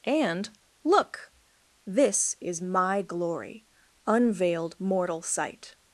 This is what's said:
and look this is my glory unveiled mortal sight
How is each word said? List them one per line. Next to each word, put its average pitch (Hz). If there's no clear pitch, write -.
and 214
look -
this 208
is 175
my 185
glory 175
unveiled 180
mortal 180
sight -